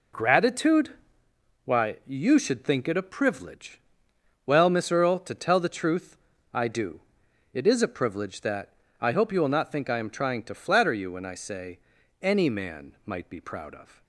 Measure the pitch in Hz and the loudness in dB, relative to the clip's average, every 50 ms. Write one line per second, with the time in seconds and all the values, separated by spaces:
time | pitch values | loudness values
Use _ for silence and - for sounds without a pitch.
0 | _ _ - - 113 117 131 156 190 254 247 - - 311 320 311 269 - - - | _ _ -8 0 4 6 6 6 6 4 0 2 2 4 4 4 2 0 -8 -20
1 | _ _ _ _ _ _ _ _ _ _ _ _ _ 135 127 120 113 107 - - | _ _ _ _ _ _ _ _ _ _ _ _ _ 0 2 2 2 0 -4 -10
2 | _ - 135 131 151 240 311 285 - - 135 107 - - 143 131 123 160 165 185 | _ -10 -8 -2 2 4 4 4 4 2 -4 -2 0 0 0 0 0 -2 -2 -2
3 | 185 - - - 277 262 170 - 87 80 - _ - - - _ _ _ _ _ | -4 -6 -6 0 0 0 0 -2 -12 -16 -16 _ -20 -20 -20 _ _ _ _ _
4 | _ _ _ _ _ _ _ _ _ - 139 156 175 180 180 175 - - 175 170 | _ _ _ _ _ _ _ _ _ 4 6 6 6 6 4 2 0 2 2 4
5 | 175 175 185 180 180 - 117 _ - - 180 185 170 170 - - - 160 160 180 | 4 4 2 0 -4 -10 -10 _ 0 2 2 2 2 -2 -4 -2 0 0 0 0
6 | - - - _ _ _ _ _ _ _ - 120 120 117 110 117 107 87 76 - | -4 -10 -20 _ _ _ _ _ _ _ -4 -2 -2 -2 -2 -4 -4 -4 -8 -14
7 | _ _ _ _ _ _ _ _ _ _ _ 127 131 196 262 240 226 - - - | _ _ _ _ _ _ _ _ _ _ _ 0 2 2 2 2 0 -2 -2 -2
8 | 131 113 95 101 104 95 92 - - 110 104 101 - _ _ _ _ _ _ _ | -2 -2 -2 -4 -8 -8 -10 -6 -4 -4 -4 -4 -8 _ _ _ _ _ _ _
9 | 113 120 120 175 226 220 190 185 156 135 139 156 - - - 147 135 - 120 117 | -2 0 2 2 0 0 0 0 0 2 2 0 -2 -2 -6 -6 -4 -2 -4 -4
10 | 110 104 - - 143 131 127 113 - - 101 - - - 185 226 233 170 120 104 | -4 -8 -6 -4 -4 -4 -4 -6 -8 -10 -14 -12 -2 2 2 4 4 2 0 -2
11 | 95 92 87 90 92 92 90 - - - 104 92 90 92 87 _ _ _ _ _ | -4 -8 -8 -8 -10 -10 -10 -12 -10 -10 -10 -10 -10 -12 -14 _ _ _ _ _
12 | _ _ _ _ - 185 208 202 180 143 110 101 95 90 80 73 71 69 _ _ | _ _ _ _ -2 0 2 2 2 2 0 -2 -6 -6 -8 -12 -16 -18 _ _
13 | _ 104 98 90 87 _ 90 80 _ - - 90 78 73 - - - _ - _ | _ -8 -8 -8 -8 _ -14 -14 _ -10 -10 -10 -12 -12 -16 -18 -20 _ -20 _
14 | _ | _